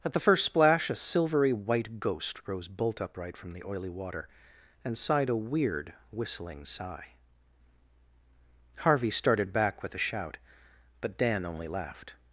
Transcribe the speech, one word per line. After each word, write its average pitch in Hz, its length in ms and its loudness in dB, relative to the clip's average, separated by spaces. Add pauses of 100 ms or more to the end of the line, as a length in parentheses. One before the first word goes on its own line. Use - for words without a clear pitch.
At 156 100 -2
the 175 60 2
first 190 260 6
splash 160 440 6
a 156 60 0
silvery 156 580 4
white 113 460 0
ghost - 480 -4
rose 92 200 -6
bolt 107 320 -2
upright 90 380 -6
from 90 160 -12
the 87 140 -12
oily 95 240 -4
water 87 400 -8 (560)
and 113 120 -4
sighed 143 320 2
a 123 60 2
weird 110 580 -2 (160)
whistling 85 540 -8
sigh. 87 520 -10 (1600)
Harvey 123 320 4
started 104 400 2
back 104 320 0
with 95 100 -8
a 95 120 -2
shout, 90 320 -6 (640)
but 104 160 -6
Dan 107 280 0
only 82 220 -6
laughed. 80 460 -8 (200)